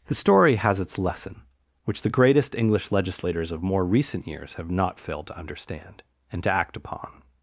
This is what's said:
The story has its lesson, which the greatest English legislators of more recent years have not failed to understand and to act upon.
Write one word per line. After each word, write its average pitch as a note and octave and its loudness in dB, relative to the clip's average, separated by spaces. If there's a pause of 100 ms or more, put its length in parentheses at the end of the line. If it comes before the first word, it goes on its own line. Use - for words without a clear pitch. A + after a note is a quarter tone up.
The - -4
story F#3+ 6
has G2+ 2
its - -6
lesson, - -6 (420)
which - -4
the A2 0
greatest B2+ 4
English A2 2
legislators F2+ -2
of E2 -6
more F#2+ 0
recent F#2 0
years D2 -12
have E2+ -8
not F#2 0
failed D2+ -8
to - -12
understand D#2 -12 (280)
and F2+ -6
to G2+ 2
act - -2
upon. - -12 (200)